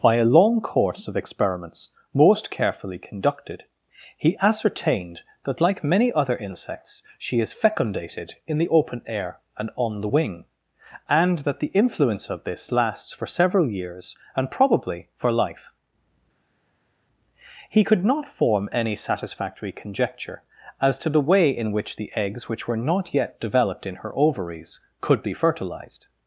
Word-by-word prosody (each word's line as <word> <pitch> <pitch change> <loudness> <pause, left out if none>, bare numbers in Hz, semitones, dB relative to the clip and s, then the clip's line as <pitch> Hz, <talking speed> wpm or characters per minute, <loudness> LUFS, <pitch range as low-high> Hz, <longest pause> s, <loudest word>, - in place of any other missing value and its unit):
By 115 - +6
a 115 -1 +4
long 200 - +7
course - - 0
of - - -8
experiments 90 -3 -2 0.2
most - - +6
carefully 95 -2 -2
conducted, 100 +2 -4 0.5
he 165 +6 +2
ascertained 195 - +1 0.2
that - - -4
like 180 +2 +2
many 200 +12 +4
other 140 - +1
insects, 100 -6 -7 0.2
she 120 - -1
is 110 - 0
fecundated 110 - -1
in 155 - -1
the 165 +2 +2
open 150 -7 +2
air, 110 -3 -5 0.2
and 110 - -4
on 110 -4 -2
the 105 - -3
wing, 105 - 0 0.6
and 170 +3 +4
that 140 -1 -3
the 150 - -3
influence 155 - +2
of - - -6
this - - -4
lasts - - 0
for - - -7
several 180 - +3
years, 90 -2 -5 0.2
and 130 0 0
probably 265 +1 +2
for - - +1
life. - - -2 2.0
He 215 -1 +5
could 210 -3 +3
not 285 +4 +1
form 105 - +1
any 115 -3 0
satisfactory - - -4
conjecture, - - -5 0.4
as 135 -1 +3
to 160 - -1
the 150 0 +4
way 170 +1 +5
in 115 -5 -2
which 105 0 -3
the 105 - -8
eggs 105 +3 -3
which 115 +1 -6
were 120 -2 -1
not 170 +7 -1
yet - - -1
developed 110 -4 0
in 90 - -7
her 110 +2 -10
ovaries, 95 - -1 0.2
could - - +2
be - - -3
fertilized. - - -3
125 Hz, 155 wpm, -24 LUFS, 105-175 Hz, 2.0 s, long